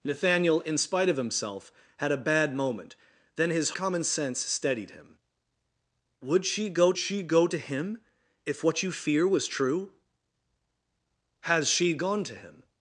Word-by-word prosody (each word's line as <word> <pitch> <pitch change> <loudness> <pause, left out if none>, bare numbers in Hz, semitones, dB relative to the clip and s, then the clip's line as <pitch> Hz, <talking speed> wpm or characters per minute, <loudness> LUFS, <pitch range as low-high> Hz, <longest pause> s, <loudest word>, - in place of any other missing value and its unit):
Nathaniel, 165 +2 +2
in 155 -2 -3
spite 185 +4 +2
of 175 - +1
himself, 110 -5 -4 0.3
had 145 0 -1
a 145 - +1
bad 155 +1 +1
moment; 135 -4 -4 0.4
then 165 +1 +1
his 160 -3 +1
common 185 -2 -2
sense 145 -5 -1
steadied 120 -9 -2
him. - - -23 1.0
"Would 175 +9 +1
she 210 +2 -1
go 175 +1 +5
she 195 +2 -2
go 165 +1 +4
to 175 -1 -4
him, 150 - -6 0.5
if 145 - -5
what 165 +2 +2
you 185 - -3
fear 155 +2 +1
was - - +2
true?" 175 +9 -2 1.5
"Has 165 -3 +2
she 175 -1 +4
gone 190 +6 -2
to - - -9
him?" - - -20
165 Hz, 155 wpm, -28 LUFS, 145-180 Hz, 1.5 s, go